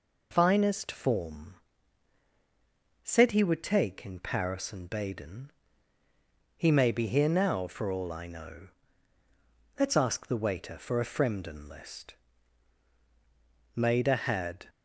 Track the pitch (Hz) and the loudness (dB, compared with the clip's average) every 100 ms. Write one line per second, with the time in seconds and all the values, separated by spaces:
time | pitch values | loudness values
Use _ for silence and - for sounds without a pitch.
0 | _ _ _ - 175 202 202 202 - - | _ _ _ 4 6 6 4 0 -8 -2
1 | 135 107 82 76 85 90 _ _ _ _ | 0 0 -2 -10 -14 -18 _ _ _ _
2 | _ _ _ _ _ _ _ _ _ _ | _ _ _ _ _ _ _ _ _ _
3 | - - 240 208 190 165 - 202 107 90 | 0 4 6 6 2 0 2 2 2 -4
4 | 98 90 - 113 92 92 - 95 90 107 | -10 -10 -4 -2 -2 -4 -8 -10 -8 -6
5 | 101 90 76 104 143 _ _ _ _ _ | -4 -6 -12 -14 -14 _ _ _ _ _
6 | _ _ _ _ _ _ 165 147 123 117 | _ _ _ _ _ _ 4 6 4 2
7 | 110 127 151 175 196 101 90 - 104 95 | 2 2 4 2 2 0 -4 -4 -2 -2
8 | 90 82 85 85 80 80 92 _ _ _ | -4 -6 -8 -10 -12 -14 -18 _ _ _
9 | _ _ _ _ _ _ _ - 277 160 | _ _ _ _ _ _ _ -2 2 2
10 | 127 - - 117 107 90 - 80 - 120 | 2 -2 -4 -2 0 -2 -8 -14 -4 -2
11 | 117 - 131 101 87 76 73 71 - - | -2 0 0 0 -6 -12 -14 -16 -16 -18
12 | - _ _ _ _ _ _ _ _ _ | -18 _ _ _ _ _ _ _ _ _
13 | _ _ _ _ _ _ _ - 117 120 | _ _ _ _ _ _ _ 0 2 4
14 | 123 123 - 101 87 87 - _ | 2 0 0 -2 -2 -8 -18 _